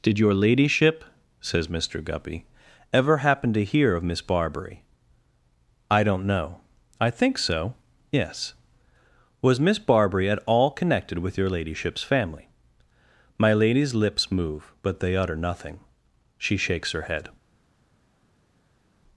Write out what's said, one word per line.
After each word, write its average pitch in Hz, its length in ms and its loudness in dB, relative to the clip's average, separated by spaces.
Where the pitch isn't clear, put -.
"Did 107 160 2
your 107 160 4
ladyship," 139 680 2
says 80 280 -4
Mister 80 320 -6
Guppy, 78 460 -10
"ever 139 260 4
happen 139 360 0
to 107 100 2
hear 120 320 2
of 85 80 -4
Miss 85 160 -4
Barbary?" 82 600 -4
"I 104 140 4
don't 98 200 0
know. 90 360 -2
I 117 100 2
think 262 260 0
so. 85 380 -4
Yes." - 420 -4
"Was 127 160 4
Miss 196 220 2
Barbary 101 500 2
at 104 160 -2
all 120 240 4
connected 113 480 -2
with 90 180 -4
your 95 140 0
ladyship's 80 540 -6
family?" 95 440 -2
My 107 160 4
Lady's 123 380 2
lips 107 380 0
move, 82 420 -4
but 95 180 -4
they 92 160 0
utter 90 180 0
nothing. 82 460 -8
She - 200 -2
shakes 87 360 -4
her 80 100 -6
head. 78 280 -6